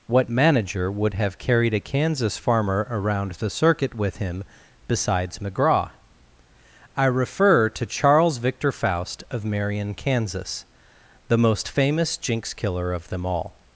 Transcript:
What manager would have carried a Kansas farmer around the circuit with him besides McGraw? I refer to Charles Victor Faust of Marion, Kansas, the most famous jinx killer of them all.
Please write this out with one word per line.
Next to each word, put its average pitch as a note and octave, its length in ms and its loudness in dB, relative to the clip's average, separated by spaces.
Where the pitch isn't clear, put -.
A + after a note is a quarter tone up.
What B2 220 2
manager A#2 640 2
would G#2 220 0
have G2 240 -2
carried A#2 380 2
a G#2+ 40 0
Kansas C#3 580 -2
farmer G#2 520 2
around G2+ 440 -2
the G#2 180 -4
circuit D#3 420 2
with G#2 240 -2
him F#2 260 -4
besides F#2 520 -2
McGraw? G#2 520 0
I C3+ 80 2
refer C3 640 4
to - 160 -4
Charles D3+ 520 2
Victor B2+ 340 -2
Faust F2+ 600 -4
of A2 140 -6
Marion, G#2 480 -2
Kansas, A2 720 -4
the A#2+ 100 4
most A2+ 320 2
famous D3+ 480 0
jinx - 360 -6
killer F2+ 400 -2
of F2 160 -8
them F2+ 160 -4
all. F2+ 300 -4